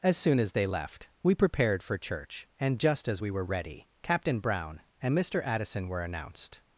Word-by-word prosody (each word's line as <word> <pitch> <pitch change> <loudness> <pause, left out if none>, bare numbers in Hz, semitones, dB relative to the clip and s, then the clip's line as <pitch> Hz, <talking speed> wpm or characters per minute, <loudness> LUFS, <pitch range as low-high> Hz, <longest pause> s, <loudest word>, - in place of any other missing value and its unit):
As 185 -2 +5
soon 150 -7 +5
as 105 -5 +1
they 100 - +3
left, 95 -1 -5
we 185 +2 +6
prepared 125 - +3
for - - -2
church, - - -7
and 135 -3 +1
just 150 -1 +3
as 105 -4 -1
we 105 -1 -3
were 95 -1 -2
ready, 90 -2 -5
Captain 170 -8 +1
Brown 90 -8 -2 0.2
and 130 +2 +1
Mister 180 +1 +2
Addison 110 -6 -2
were 90 -1 -3
announced. 85 -3 -7
110 Hz, 195 wpm, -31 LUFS, 95-150 Hz, 0.2 s, we